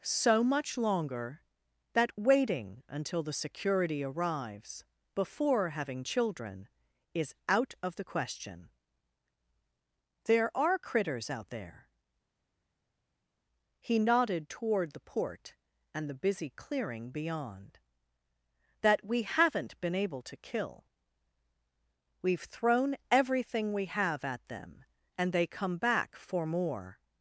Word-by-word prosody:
So 225 -2 +5
much 275 +1 +1
longer 150 - -1 0.5
that 235 -1 +3
waiting 205 - +3
until 150 +4 -3
the 155 -1 -6
security 165 0 0
arrives 135 -8 -4 0.3
before 205 - +1
having 140 -4 -5
children 125 - -2 0.4
is 160 -5 -3
out 230 +7 +3
of 180 -2 -4
the 200 - -5
question. 105 - -6 1.6
There 225 0 +4
are 340 +7 +4
critters 155 - -1
out - - -7
there" - - -11 1.9
he 230 -1 +1
nodded 220 -8 +3
toward 200 -9 -1
the - - -15
port - - -5 0.4
and 155 -1 -4
the 140 - -6
busy 180 +2 -1
clearing 125 - -5
beyond 145 -10 -7 1.0
"that 210 -1 +6
we 235 +2 0
haven't 320 +10 +3
been 175 0 -1
able 185 -10 -2
to - - -12
kill. - - -6 1.4
We've 180 -2 +1
thrown 245 +4 +2
everything 250 -5 +3
we 200 -1 0
have 180 -6 0
at 130 -4 -5
them, - - -12 0.4
and 180 0 +1
they 170 -1 +4
come 180 +2 -3
back 235 +5 +2
for 175 -4 -3
more. 155 - -3
180 Hz, 115 wpm, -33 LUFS, 145-230 Hz, 1.9 s, that